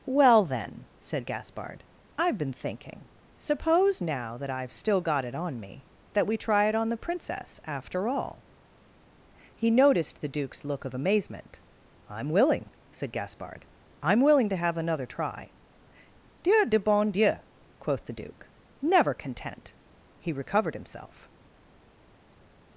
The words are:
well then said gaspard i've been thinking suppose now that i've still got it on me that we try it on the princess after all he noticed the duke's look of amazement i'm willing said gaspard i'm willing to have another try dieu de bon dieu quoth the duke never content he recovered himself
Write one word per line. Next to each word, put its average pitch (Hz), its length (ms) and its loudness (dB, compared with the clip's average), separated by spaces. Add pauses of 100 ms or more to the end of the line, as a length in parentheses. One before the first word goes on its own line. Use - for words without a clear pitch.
well 254 380 6
then 123 420 -6 (120)
said 123 280 -4
gaspard - 560 -8 (340)
i've 320 200 0
been 139 160 -2
thinking - 560 -10 (280)
suppose 349 640 2
now 127 340 -4
that 135 140 -6
i've 131 240 -4
still 202 260 2
got 151 260 0
it 120 100 -6
on 151 240 -4
me 104 260 -14 (280)
that 202 120 2
we 220 120 0
try 208 280 2
it 214 80 2
on 226 160 0
the 226 80 -2
princess - 680 -6
after 160 420 -4
all 254 360 -4 (1080)
he 226 160 0
noticed 240 500 4
the 139 160 -6
duke's 143 280 -4
look 143 220 -4
of 131 100 -6
amazement 165 680 -2 (480)
i'm 113 220 -6
willing 202 400 2 (180)
said 131 220 -8
gaspard - 560 -8 (340)
i'm 185 200 2
willing 277 280 4
to 190 80 -2
have 170 180 0
another 165 300 -2
try - 480 -8 (920)
dieu 415 200 6
de 214 160 4
bon 208 320 2
dieu 180 240 4 (420)
quoth - 280 -2
the 120 80 -8
duke - 360 -12 (300)
never 277 340 4
content - 600 -10 (440)
he 170 140 -4
recovered 165 440 0
himself - 540 -12 (1500)